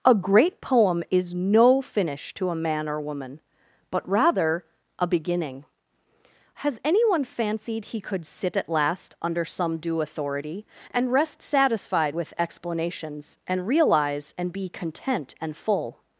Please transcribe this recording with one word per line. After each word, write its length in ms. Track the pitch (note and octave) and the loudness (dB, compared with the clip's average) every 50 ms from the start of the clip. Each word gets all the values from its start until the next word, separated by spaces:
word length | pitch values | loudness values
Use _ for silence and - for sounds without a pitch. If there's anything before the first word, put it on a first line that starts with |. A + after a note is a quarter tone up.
| _ | _
A 120 | C4+ A#3+ | 6 4
great 460 | G3+ E3 G3 G3 G#3+ D4 F4+ - _ | 4 2 4 6 6 6 4 0 _
poem 420 | - - C4 A#3+ G#3+ F#3 F3 E3+ - _ | -4 0 4 4 4 4 2 0 -2 _
is 240 | F3 F3+ F#3 E3+ F3 | 0 0 0 0 -4
no 480 | F3+ F3+ G3 G#3 A3 A#3 B3 C4 C4+ | -2 0 4 6 6 8 6 6 4
finish 500 | C4 - - A3 F3+ D#3+ C#3 D3 - - - | 0 -2 -2 -2 -2 -2 -4 -8 -10 -14 -6
to 140 | - F#3+ F#3 | -4 -4 -2
a 80 | E3+ | -2
man 320 | E3 D#3+ D#3+ D#3 D3+ D#3 D3+ | -2 -2 -2 -2 -2 -2 -4
or 120 | D3+ D3+ | -4 -4
woman, 400 | D3 D3 D3 C#3+ C#3 B2+ C3+ D#3+ _ _ _ _ _ _ _ _ _ _ | -6 -6 -6 -8 -8 -10 -12 -16 _ _ _ _ _ _ _ _ _ _
but 180 | - F#3 - - | -4 -4 -2 0
rather 560 | F#3+ G#3+ C4 E4+ C4 G3+ E3 D#3+ D#3+ F3 _ _ _ _ _ _ _ - | 2 2 4 2 2 2 2 2 0 -2 _ _ _ _ _ _ _ -4
a 80 | F3+ | 0
beginning. 560 | F3 F3+ E3 D3+ F3 F3 F3+ E3 C#3 C3 C3+ C#3+ _ _ _ _ _ _ _ _ _ _ _ _ _ _ _ _ _ _ - | 0 0 0 0 0 -2 -2 -2 -4 -6 -10 -14 _ _ _ _ _ _ _ _ _ _ _ _ _ _ _ _ _ _ -4
Has 180 | - D4 A#3+ - - | -4 -4 -4 -2 -2
anyone 400 | D4+ E4+ G#4+ A#4+ A4 F#4+ D4+ C4+ | 2 2 4 4 4 2 2 0
fancied 640 | - - - A3+ G#3 G#3+ G#3+ - - A3 A3 G#3 | -4 -4 -4 -2 -2 -2 -4 -4 -4 -4 -4 -4
he 140 | - - A3 | -6 -8 -8
could 260 | - - G3+ F3+ D#3+ | -4 -4 -6 -4 -4
sit 300 | - - - - F3 - | -8 -8 -4 -4 -2 -2
at 140 | G3 - - | -2 -2 0
last 460 | E3 D#3 D3 D3 F3+ - - - - _ | 0 2 2 2 0 -2 -8 -14 -10 _
under 220 | - E3+ E3 E3+ E3 | -4 -2 -2 -2 -2
some 340 | - - - F3+ E3 E3 | -4 -2 -2 -2 -2 -2
due 240 | D#3+ D3+ E3+ E3 D#3+ | -2 -2 -2 -2 -2
authority, 640 | D#3 - - E3 C#3+ C#3+ C#3+ C#3+ C#3+ D3+ D#3+ G3+ A3 _ _ - - - | -2 -4 -4 -6 -4 -4 -4 -6 -6 -8 -10 -10 -12 _ _ -20 -20 -4
and 200 | - A#3 B3+ B3 | -2 -2 0 2
rest 300 | B3 C4+ D#4+ - - _ | 2 2 2 0 -4 _
satisfied 760 | - - - C4+ C#4 C4 A#3 G#3 - - F#3+ E3+ D#3 D3 C#3+ | -6 0 2 2 4 4 2 -2 -2 0 0 2 2 2 0
with 200 | E3+ E3 - - | -2 -6 -4 -2
explanations, 1000 | - F3 E3+ - - - F3 E3+ E3 E3 F3 - - - D#3 D3 D3+ - - - _ _ | -4 -4 -4 -4 -10 -6 -4 -2 -2 -2 -2 -4 -6 -8 -8 -8 -8 -8 -10 -12 _ _
and 200 | - F#3 F#3 F3+ | -4 -4 -2 0
realize, 680 | G3 C4+ E4 D#4+ A#3 E3+ D3+ D3 D3 C#3+ D3 D3 - - | 0 2 4 6 6 6 4 4 0 -2 -4 -6 -6 -4
and 140 | - F3 F3+ | -4 -4 -4
be 160 | E3 G3 G3 | -4 -4 -8
content 680 | F3+ - - F#3 E3 D#3 - - C4 C4 F3 C#3 - - _ | -8 -6 -6 -6 -6 -6 -6 -4 -2 -2 -2 -4 -8 -10 _
and 160 | D#3+ D#3 D3 | -8 -8 -8
full? 440 | - - - G#3 E3+ C#3+ A#2 A#2+ _ _ _ _ | -6 -2 0 0 0 0 -6 -8 _ _ _ _